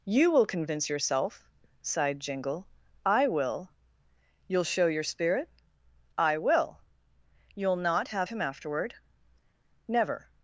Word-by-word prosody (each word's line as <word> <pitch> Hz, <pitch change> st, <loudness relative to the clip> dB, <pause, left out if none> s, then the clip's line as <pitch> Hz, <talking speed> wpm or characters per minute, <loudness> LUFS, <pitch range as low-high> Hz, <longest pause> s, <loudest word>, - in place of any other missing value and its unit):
'You 270 Hz, -, +5 dB
will 275 Hz, -8 st, +7 dB
convince 155 Hz, -5 st, -2 dB
yourself?' 145 Hz, -2 st, -1 dB, 0.4 s
sighed 140 Hz, -1 st, 0 dB
Jingle. 140 Hz, +5 st, -5 dB, 0.4 s
'I 215 Hz, +9 st, +5 dB
will.' 170 Hz, -, -2 dB, 0.8 s
'You'll 185 Hz, -1 st, +2 dB
show 175 Hz, +1 st, +3 dB
your 155 Hz, -1 st, 0 dB
spirit?' 165 Hz, -, 0 dB, 0.7 s
'I 155 Hz, -1 st, +3 dB
will.' 325 Hz, -, +2 dB, 0.8 s
You'll 195 Hz, -2 st, +1 dB
not 175 Hz, -2 st, +1 dB
have 190 Hz, -2 st, -2 dB
him 230 Hz, -2 st, -7 dB
afterward?' 150 Hz, -, -3 dB, 0.9 s
'Never. 230 Hz, -1 st, 0 dB
175 Hz, 115 wpm, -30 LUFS, 150-200 Hz, 0.9 s, will